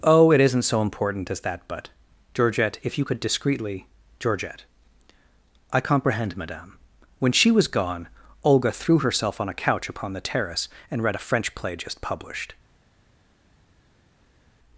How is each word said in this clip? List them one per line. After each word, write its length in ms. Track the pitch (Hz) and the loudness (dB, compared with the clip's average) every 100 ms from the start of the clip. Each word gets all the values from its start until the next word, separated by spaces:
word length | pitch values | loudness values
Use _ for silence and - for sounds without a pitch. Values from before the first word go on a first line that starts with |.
"Oh, 280 | 160 160 160 | 6 8 8
it 100 | 147 | 8
isn't 220 | 135 123 | 6 4
so 180 | 117 110 | 0 0
important 480 | 104 - 101 98 90 | 0 -2 -4 -2 -6
as 120 | 95 | -6
that 200 | 98 87 - | -6 -8 -10
but, 220 | 85 - _ _ _ _ | -12 -12 _ _ _ _
Georgette, 460 | - 117 107 107 - | 0 0 2 -2 -2
if 160 | 127 - | -6 -4
you 80 | |
could 160 | 139 117 | -4 -2
discreetly, 680 | 113 - 143 131 107 95 - _ _ _ | -4 -2 -2 -2 -4 -8 -12 _ _ _
Georgette" 460 | 120 98 87 - - _ _ _ _ _ _ _ _ _ _ | -2 -2 -4 -12 -20 _ _ _ _ _ _ _ _ _ _
"I 80 | 131 | -4
comprehend, 560 | - 143 131 110 110 95 | 0 0 0 -2 -4 -6
Madame." 420 | 82 80 90 - _ _ _ _ | -10 -12 -16 -20 _ _ _ _
When 140 | 131 | 0
she 200 | 123 226 | 4 4
was 160 | 226 - | 4 2
gone 400 | 113 90 87 87 - - - | 0 -2 -6 -12 -20 -20 -2
Olga 280 | 151 135 123 | 4 4 4
threw 280 | - - 165 | -2 2 2
herself 400 | 123 - 107 - | 2 -2 -4 -4
on 80 | 98 | -6
a 60 | |
couch 340 | - - 104 - | -2 -2 -2 -4
upon 260 | - 101 | -10 -8
the 60 | 95 | -8
terrace 480 | - 131 95 82 - - - | -4 -4 -4 -6 -10 -14 -10
and 120 | 131 | -2
read 140 | 113 98 | -2 -2
a 20 | |
French 360 | - 120 - | -2 -2 -2
play 220 | - 98 87 | -8 -8 -8
just 240 | - - | -12 -10
published. 540 | - 85 - - - - _ _ _ _ _ _ _ _ _ _ _ _ _ _ _ _ _ _ _ _ _ | -8 -8 -8 -12 -12 -16 _ _ _ _ _ _ _ _ _ _ _ _ _ _ _ _ _ _ _ _ _